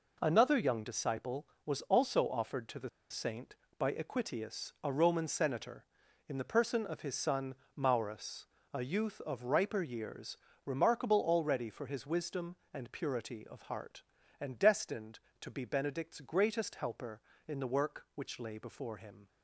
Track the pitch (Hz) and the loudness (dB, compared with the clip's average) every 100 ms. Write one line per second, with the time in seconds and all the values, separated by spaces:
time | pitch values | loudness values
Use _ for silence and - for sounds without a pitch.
0 | _ _ 156 175 247 285 139 113 107 - | _ _ 4 6 6 6 2 0 -4 -2
1 | 127 113 127 135 - _ - 139 - 208 | -2 -2 -4 -6 -8 _ -4 -4 4 4
2 | 269 - 127 127 113 131 117 139 120 _ | 6 2 2 0 -2 -4 -6 -10 -10 _
3 | _ - 123 113 - - _ _ 139 - | _ -6 -4 -6 -12 -20 _ _ 0 0
4 | 156 262 - 120 110 - - _ 147 135 | -2 -4 -2 -4 -6 -8 -12 _ -2 4
5 | 170 170 160 - 151 123 - 120 _ _ | 4 4 -2 0 0 0 -6 -14 _ _
6 | _ _ - 135 131 226 233 226 220 156 | _ _ -8 -6 2 2 4 0 -2 -4
7 | 147 - - 135 135 131 _ - 135 123 | -4 -2 0 0 -2 -8 _ 2 4 4
8 | 104 110 - - - _ _ 139 127 196 | 2 -6 -12 -14 -18 _ _ -6 -2 0
9 | 220 - - 120 123 151 202 208 156 120 | 0 -4 -6 -4 2 2 2 -2 -2 -4
10 | 107 113 113 - _ _ - 131 170 240 | -6 -8 -12 -14 _ _ -6 4 4 4
11 | 220 208 165 170 151 131 117 - 123 135 | 4 2 4 2 2 0 -2 -6 -6 -6
12 | 139 175 170 185 170 180 _ 147 120 - | -2 -2 -2 -6 -6 -10 _ -10 -10 -4
13 | 151 127 - 113 - - - 117 - - | -2 -2 -4 -10 -10 -16 -8 -6 -6 -16
14 | _ _ _ _ 139 117 202 202 - 127 | _ _ _ _ -8 6 6 6 -4 -8
15 | 110 113 _ _ - 117 120 139 143 131 | -8 -16 _ _ -10 -6 -2 -2 0 -4
16 | 120 - 139 190 220 220 214 - 127 - | -8 -12 -2 2 2 0 -6 -4 -6 -6
17 | 120 110 _ _ - 139 127 135 147 - | -10 -10 _ _ -8 -4 0 0 0 -4
18 | _ - - - 113 107 107 - 123 104 | _ -10 -10 -8 -8 -8 -12 -8 -8 -8
19 | 104 101 101 _ | -14 -18 -20 _